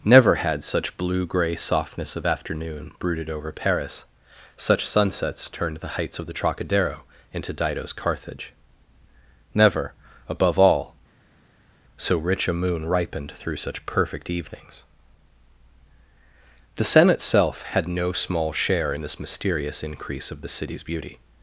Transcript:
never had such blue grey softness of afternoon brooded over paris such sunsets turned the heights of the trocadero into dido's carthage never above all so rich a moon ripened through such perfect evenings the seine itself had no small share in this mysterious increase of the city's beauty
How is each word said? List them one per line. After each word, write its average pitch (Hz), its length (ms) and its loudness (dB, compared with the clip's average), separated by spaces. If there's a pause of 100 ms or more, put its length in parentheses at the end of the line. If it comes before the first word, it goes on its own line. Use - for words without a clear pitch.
never 113 320 8
had 78 280 -2
such - 340 0
blue 90 300 0
grey 85 280 0
softness - 600 0
of 82 100 -6
afternoon 80 720 -4
brooded 80 320 -2
over 78 220 -6
paris 80 540 -2 (520)
such - 300 2
sunsets 95 600 0
turned 80 300 -4
the - 180 -8
heights 82 220 -4
of 82 80 -6
the 82 80 -10
trocadero 82 720 -2 (300)
into 85 200 -6
dido's 76 400 -4
carthage - 600 -6 (1000)
never 101 400 4 (340)
above 90 300 2
all 87 380 4 (1000)
so - 200 2
rich 87 300 -2
a 90 60 -2
moon 87 340 -2
ripened 85 460 -2
through 78 240 -8
such - 280 -6
perfect - 460 -4
evenings - 540 -8 (1900)
the 151 80 0
seine 170 280 8
itself - 580 2
had 85 160 0
no 90 240 -2
small 80 400 0
share 80 420 0
in 73 80 -6
this - 180 -4
mysterious 76 640 -2
increase 73 480 -4
of 76 100 -10
the - 80 -4
city's 80 340 0
beauty - 380 -8 (240)